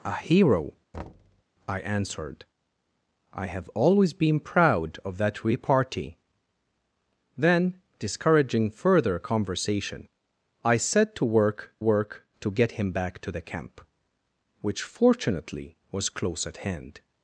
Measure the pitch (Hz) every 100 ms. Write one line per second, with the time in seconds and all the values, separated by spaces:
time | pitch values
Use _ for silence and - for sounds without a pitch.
0 | 104 95 - 180 175 90 73 _ _ -
1 | - - _ _ _ _ - 95 95 104
2 | 98 - 76 65 - _ _ _ _ _
3 | _ _ _ - 95 92 85 - 139 202
4 | 185 - 156 151 - 185 165 98 80 -
5 | 98 92 104 - 113 120 - 135 127 -
6 | 131 - _ _ _ _ _ _ _ _
7 | _ _ _ - 160 175 180 180 _ _
8 | 110 - 160 156 135 117 107 - 185 185
9 | 113 85 - 110 95 87 - 104 - -
10 | - _ _ _ _ _ 117 117 - 214
11 | 214 - 120 110 107 107 - _ 110 104
12 | 107 - _ _ 107 98 117 - 98 90
13 | 90 - - 82 - 92 62 - _ _
14 | _ _ _ _ _ _ 104 - - -
15 | 247 240 - 80 - 71 71 _ _ 98
16 | - - 95 82 82 - 101 82 65 -
17 | _ _